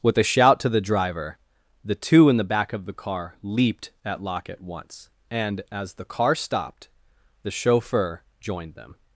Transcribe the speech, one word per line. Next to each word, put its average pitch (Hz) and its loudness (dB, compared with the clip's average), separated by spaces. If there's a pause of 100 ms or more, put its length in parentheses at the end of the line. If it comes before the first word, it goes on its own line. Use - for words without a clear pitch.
With 117 4
a 113 4
shout 131 6
to 131 -2
the 110 2
driver, 92 -4 (480)
the 104 -4
two 160 6
in 127 4
the 110 0
back 104 -4
of 101 -10
the 98 -10
car 90 -10
leaped 107 -2 (120)
at 98 -8
Locke 92 -8
at 85 -14
once, - -16 (200)
and, 104 -6 (100)
as 101 -10
the 95 -16
car 123 0
stopped, - -6 (560)
the 101 -8
chauffeur 110 0 (160)
joined 85 -10
them. - -20 (200)